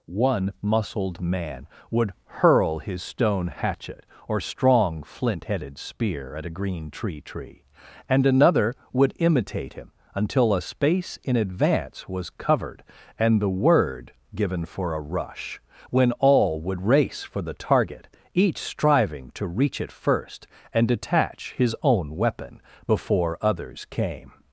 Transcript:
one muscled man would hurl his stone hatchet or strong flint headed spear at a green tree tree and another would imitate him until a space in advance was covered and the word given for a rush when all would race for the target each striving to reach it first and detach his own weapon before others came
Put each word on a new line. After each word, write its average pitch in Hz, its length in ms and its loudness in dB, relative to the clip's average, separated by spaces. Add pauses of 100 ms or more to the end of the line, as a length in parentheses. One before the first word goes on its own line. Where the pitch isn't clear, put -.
one 101 560 0
muscled 104 600 -2
man 82 460 -4 (220)
would 117 240 0 (120)
hurl 98 540 2
his 90 240 -8
stone 101 440 0
hatchet - 580 -6 (220)
or 107 120 -2
strong 95 640 2
flint 110 420 -4
headed 76 360 -6
spear 71 580 -4
at 78 100 -8
a 85 40 -6
green 85 400 -4
tree 80 300 -6
tree - 420 -12 (460)
and 131 180 4
another 131 480 4 (180)
would 127 260 2
imitate 131 560 0
him - 180 -14 (220)
until 107 380 2
a 92 80 4
space - 640 -2
in 127 140 0
advance 101 720 0
was 92 200 -4
covered - 540 -2 (360)
and 113 220 4
the 98 100 2
word 92 600 2 (220)
given 90 320 -2
for 87 280 -4
a 78 60 -4
rush 76 600 -8 (300)
when 127 240 4
all 104 480 4
would 92 240 -4
race 123 380 2
for - 180 -6
the 80 120 -6
target - 540 0 (260)
each 185 240 2
striving 90 760 0
to - 140 -6
reach 104 340 0
it - 120 -6
first - 560 -4 (260)
and 113 140 4
detach - 680 -2
his 120 260 2
own 87 320 2
weapon 87 460 -4 (240)
before 92 560 0
others 80 440 -4
came 76 480 -6 (200)